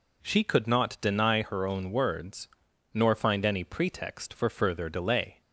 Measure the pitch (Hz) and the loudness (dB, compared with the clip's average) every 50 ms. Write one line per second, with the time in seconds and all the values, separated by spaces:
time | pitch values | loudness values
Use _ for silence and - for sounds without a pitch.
0 | _ _ _ _ - - - 208 214 - - 120 104 113 120 123 120 - - _ | _ _ _ _ -10 -2 -2 0 0 2 0 0 2 4 2 2 2 0 -4 _
1 | - 104 101 104 110 113 110 107 107 - 104 95 95 95 98 95 95 92 101 127 | 0 0 2 4 2 4 2 2 0 -2 -2 -2 -2 -2 -2 -2 -4 -4 -2 -2
2 | 135 107 80 80 80 95 - - - _ _ _ _ _ _ _ _ _ _ 107 | -2 -2 -2 -4 -10 -12 -14 -14 -16 _ _ _ _ _ _ _ _ _ _ 2
3 | 117 113 110 - - 113 101 101 98 107 101 92 87 _ - - 175 185 - - | 4 4 4 4 2 2 2 2 2 0 0 0 -6 _ -4 -4 -4 -4 -2 -6
4 | - - - - - - - - 120 113 - - 107 95 87 82 85 80 82 92 | -10 -10 -10 -12 -16 -16 -6 -2 -2 -2 0 0 0 0 0 -2 -6 -4 -4 -4
5 | 87 101 123 113 - - - _ _ _ | 0 0 0 0 0 -4 -12 _ _ _